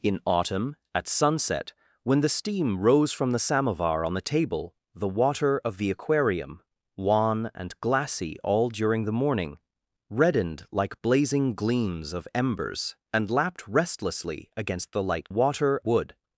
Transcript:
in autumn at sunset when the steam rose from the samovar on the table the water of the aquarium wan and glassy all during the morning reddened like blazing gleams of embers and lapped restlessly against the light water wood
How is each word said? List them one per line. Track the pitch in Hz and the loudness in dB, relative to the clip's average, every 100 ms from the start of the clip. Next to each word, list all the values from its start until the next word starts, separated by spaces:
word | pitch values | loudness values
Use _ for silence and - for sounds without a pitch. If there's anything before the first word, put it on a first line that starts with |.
in | 107 95 | 0 0
autumn | - 87 87 95 127 151 _ | 0 0 0 -2 -4 -8 _
at | - - | -4 -2
sunset | - 147 156 - 76 - _ _ _ | 2 2 2 -2 -4 -6 _ _ _
when | 117 139 | 2 2
the | 147 | 4
steam | - 214 202 143 95 | 0 -2 -2 0 4
rose | 104 143 151 | 6 6 4
from | - 131 | 0 0
the | 120 | 0
samovar | - 139 135 90 85 80 82 | 0 0 0 0 0 2 0
on | |
the | 92 | -2
table | - 151 139 82 - _ _ | 0 0 0 -2 -6 _ _
the | - 98 | -4 -2
water | 95 131 143 143 139 | 2 2 2 0 0
of | 117 95 | -4 -2
the | 101 | -2
aquarium | 92 - 151 127 90 69 78 _ _ _ - | -2 0 2 2 0 -6 -14 _ _ _ -4
wan | 95 107 110 110 113 | 2 2 2 0 -4
and | - 90 - | -8 -12 -6
glassy | 117 131 143 - 82 - | -2 -2 -2 -6 -6 -6
all | - 104 120 | 0 2 0
during | 107 110 110 | 0 0 0
the | 107 113 | 0 0
morning | 143 117 80 71 _ _ _ _ _ | 0 0 -4 -8 _ _ _ _ _
reddened | 110 165 139 87 76 - | 2 2 4 0 -6 -4
like | 98 101 - | -2 -2 -2
blazing | 113 135 143 143 135 | 2 2 4 2 0
gleams | 95 107 123 107 85 76 | 0 0 2 0 -2 -6
of | 87 - | -8 -4
embers | 123 127 101 64 - - - _ | -2 -2 -2 -4 -6 -8 -10 _
and | 110 101 | -2 0
lapped | 127 175 180 - | 0 0 -6 -2
restlessly | 123 170 - 92 - 85 78 - - | 0 0 -4 -4 -4 -6 -8 -10 -8
against | 104 90 - | -6 -6 -4
the | 104 | -4
light | 95 85 - | -2 -2 -2
water | 101 135 143 143 139 | 0 0 2 0 0
wood | 107 113 73 - _ | 2 0 0 -12 _